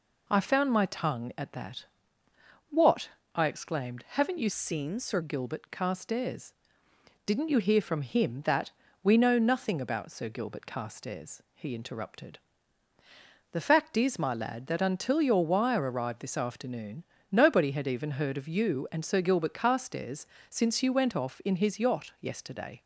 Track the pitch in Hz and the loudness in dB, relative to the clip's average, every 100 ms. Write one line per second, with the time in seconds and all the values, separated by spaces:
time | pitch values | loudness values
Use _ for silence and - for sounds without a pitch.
0 | _ _ _ 202 - 269 277 220 190 - | _ _ _ 0 4 2 4 2 0 0
1 | 160 123 120 - 143 127 110 131 - _ | -2 -2 -6 -8 -10 -8 -10 -12 -18 _
2 | _ _ _ _ - - _ 302 311 - | _ _ _ _ -20 -20 _ 6 6 4
3 | - _ _ - 151 - - 156 123 123 | -4 _ _ 0 0 -2 -6 -4 -4 -10
4 | - - 285 359 220 - - 156 143 214 | -4 0 0 0 -2 -2 -2 -2 -4 -6
5 | - 185 156 139 123 156 _ - 180 185 | -2 -4 -2 -4 -4 -8 _ -4 -2 -2
6 | - 226 226 - - _ _ _ _ _ | -4 -4 -4 -6 -12 _ _ _ _ _
7 | _ _ - 208 320 269 190 214 - 156 | _ _ -2 0 2 2 4 2 2 -4
8 | 131 240 165 123 151 143 - _ _ _ | 0 0 0 0 0 0 -2 _ _ _
9 | 196 226 247 240 226 254 - 160 123 113 | 4 6 6 4 4 2 0 -2 -2 -4
10 | - - 117 113 101 - - 131 107 - | -4 -8 -6 -4 -6 -6 -8 -8 -8 -10
11 | 123 92 78 - _ _ 151 117 113 117 | -10 -10 -12 -16 _ _ -6 -6 -8 -8
12 | 104 - 131 - _ _ _ _ _ _ | -8 -10 -16 -18 _ _ _ _ _ _
13 | _ - - _ _ 170 - 311 - 220 | _ -20 -20 _ _ -8 4 4 6 0
14 | 262 - 139 117 113 117 131 165 190 185 | 0 0 -2 -2 -6 -8 -6 0 0 0
15 | - 302 277 196 160 190 247 226 135 123 | 0 2 4 4 4 2 2 0 0 -2
16 | 120 117 135 - 123 - 127 120 107 117 | -2 -4 -6 -2 -4 -4 -8 -8 -8 -10
17 | - _ _ 190 302 185 143 143 135 123 | -14 _ _ 6 6 6 2 -2 -2 -4
18 | 151 135 147 135 135 175 226 131 - 160 | -4 -2 -2 -4 -4 -2 0 -2 -4 -6
19 | 156 196 180 180 160 - 233 254 - 135 | 0 0 4 2 2 0 2 2 -2 -8
20 | 117 143 - - - - 233 - 262 254 | -8 -10 -12 -20 -14 0 0 2 2 2
21 | 254 165 131 - 202 180 208 190 240 - | 2 0 -4 -4 -2 2 2 2 0 0
22 | - _ - - - - - - | -4 _ -8 -8 -10 -10 -10 -12